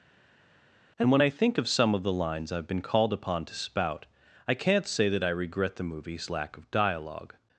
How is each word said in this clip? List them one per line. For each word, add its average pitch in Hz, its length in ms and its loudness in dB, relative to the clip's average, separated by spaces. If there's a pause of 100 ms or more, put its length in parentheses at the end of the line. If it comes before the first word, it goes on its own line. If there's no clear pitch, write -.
(1000)
And 123 120 6
when 139 120 8
I 143 100 6
think 240 260 2
of 123 100 0
some 110 280 4
of 92 80 -2
the 98 100 0
lines 80 400 -2
I've 85 140 -4
been 92 160 -2
called 110 300 2
upon 87 340 -4
to - 80 -16
spout, - 500 -4 (420)
I 127 80 0
can't 196 320 0
say 104 220 0
that 98 140 0
I 90 60 0
regret 90 480 -2
the 95 60 -8
movies' 82 480 -8
lack 76 300 -6
of 92 120 -20
dialogue. 82 680 -4 (220)